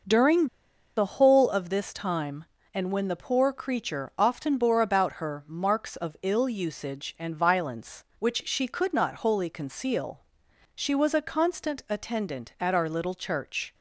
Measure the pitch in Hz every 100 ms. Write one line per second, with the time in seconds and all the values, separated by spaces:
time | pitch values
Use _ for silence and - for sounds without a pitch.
0 | - 220 269 339 302 _ _ _ _ -
1 | 202 - 269 269 240 196 175 196 - -
2 | 196 170 147 143 165 _ _ 196 185 196
3 | 196 175 - 247 269 262 - 247 - 143
4 | 135 - 214 247 311 269 233 226 214 196
5 | 185 - 156 147 147 165 190 220 - -
6 | 165 - 190 208 262 214 170 - 139 139
7 | - - 165 156 170 185 151 117 - -
8 | _ _ 226 233 - - 254 - 370 269
9 | 151 - 226 208 175 - 139 - 262 214
10 | 135 - _ _ _ _ _ - - 277
11 | 294 302 302 311 339 - 311 285 - 208
12 | - 233 196 135 113 _ 180 185 160 165
13 | 165 - - 156 - - - _